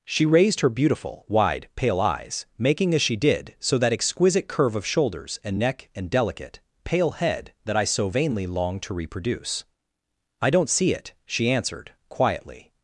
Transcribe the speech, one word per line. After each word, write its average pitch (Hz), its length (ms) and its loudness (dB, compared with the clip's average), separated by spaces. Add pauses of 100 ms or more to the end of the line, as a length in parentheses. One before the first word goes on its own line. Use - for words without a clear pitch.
She - 200 0
raised 170 360 4
her 143 80 4
beautiful, 120 580 -2
wide, 98 480 2
pale 110 240 0
eyes, 85 460 -2 (120)
making 151 360 2
as 151 80 2
she - 140 0
did 104 440 0
so - 180 0
that 117 160 2
exquisite 175 540 2
curve 123 280 0
of 101 100 -4
shoulders 113 580 -2
and 98 160 -2
neck 123 380 -2
and 92 140 -6
delicate, 101 500 -2 (240)
pale 165 280 0
head 131 400 -4 (140)
that 107 100 -2
I 107 80 4
so 101 260 0
vainly 113 380 0
longed 90 380 -2
to - 100 -8
reproduce." 87 680 -4 (800)
I 135 80 2
don't 160 200 4
see 170 240 2
it," - 200 -8 (120)
she 113 240 0
answered, - 440 -4 (160)
quietly. - 640 -2 (120)